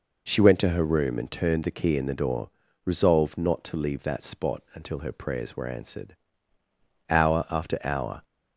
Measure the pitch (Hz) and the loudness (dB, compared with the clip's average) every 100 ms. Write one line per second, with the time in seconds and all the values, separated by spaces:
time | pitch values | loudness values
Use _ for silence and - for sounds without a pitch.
0 | _ _ - - 101 92 92 87 80 80 | _ _ -4 6 8 8 2 2 2 2
1 | 67 60 64 - 87 80 85 - 85 71 | 0 -4 -6 -4 0 0 -2 -2 0 0
2 | 67 69 69 62 50 _ _ _ - 90 | -2 -2 -2 -2 -6 _ _ _ -4 2
3 | 92 80 78 - 85 - - 80 73 71 | 4 4 2 0 -2 -2 -4 -4 -4 -4
4 | 76 69 - - 71 - _ - 80 73 | -6 -6 -8 -6 -6 -6 _ -16 -10 -8
5 | 73 - - 64 57 - 64 58 52 - | -8 -8 -6 -6 -6 -8 -8 -8 -10 -12
6 | 50 _ _ _ _ _ _ _ _ _ | -14 _ _ _ _ _ _ _ _ _
7 | - 82 80 80 - 80 78 - 71 71 | 2 4 4 2 -2 -6 -4 -6 -2 -4
8 | 57 50 _ _ _ | -4 -10 _ _ _